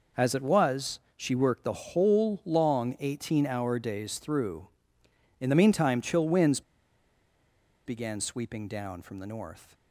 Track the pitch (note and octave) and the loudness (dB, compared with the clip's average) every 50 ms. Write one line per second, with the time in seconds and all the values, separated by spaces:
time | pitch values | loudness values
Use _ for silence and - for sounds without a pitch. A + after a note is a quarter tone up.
0 | _ _ _ - B2 B2+ C3+ C3 C3+ C3 F3 G#3 F3+ C#3+ C3 C#3 C3+ - - - | _ _ _ 0 0 2 2 -2 0 2 4 4 4 2 0 -4 -6 -10 -10 -12
1 | _ _ _ _ - - C3 B2 C3+ C3 A#2+ _ _ A#2 G#2 - - - - E3+ | _ _ _ _ -4 -2 0 2 2 2 2 _ _ -6 -6 -6 -10 -6 -2 0
2 | F#3 G#3+ G#3 G#3+ A3 A3 G#3 F#3 _ F3+ D#3+ E3 D#3+ D3+ C#3+ B2+ A#2 B2 B2 - | 2 4 4 2 2 0 -4 -6 _ -2 0 2 2 2 2 0 -2 -4 -6 -4
3 | C#3+ C#3 C#3+ D3 - - D#3+ D3 C#3+ C#3+ B2+ B2 B2 B2 A#2+ A#2+ A#2 A#2 G#2 G2+ | -6 -6 -6 -6 -4 0 2 2 2 0 -2 -2 -2 -2 -2 -2 -4 -4 -6 -6
4 | G#2+ G#2 - - - - D3+ C#3+ A#2+ G2 E2 D#2 F#2+ - _ _ _ _ _ _ | -8 -8 -10 -10 -6 -4 -2 -2 -2 -2 -6 -10 -14 -18 _ _ _ _ _ _
5 | _ _ _ _ _ _ _ _ C3 B2+ C#3 E3 G3 A3 G3 - D#3+ C3+ B2 A#2+ | _ _ _ _ _ _ _ _ -2 4 6 6 6 6 6 4 2 2 2 0
6 | - - - E3+ D#3+ D#3+ E3+ F#3 E3+ D3 C3+ - - _ _ _ _ _ _ _ | -2 0 0 0 2 2 4 4 4 4 4 0 -4 _ _ _ _ _ _ _
7 | _ _ _ _ _ _ _ _ _ _ _ _ _ _ _ _ _ - B2 A2 | _ _ _ _ _ _ _ _ _ _ _ _ _ _ _ _ _ -12 -10 -8
8 | A#2 A2 G#2+ G2+ - - - B2+ A#2 - - G#2+ G#2 G2 G#2+ G#2 G2+ G2 F2+ F2 | -6 -8 -6 -6 -8 -8 -6 -8 -8 -8 -8 -10 -10 -8 -8 -8 -8 -8 -10 -12
9 | - - G2+ G2 F#2+ G#2 A2 A2+ G2 D#2+ F#2 - - - _ _ _ _ | -14 -14 -14 -12 -10 -10 -10 -10 -10 -12 -14 -18 -20 -20 _ _ _ _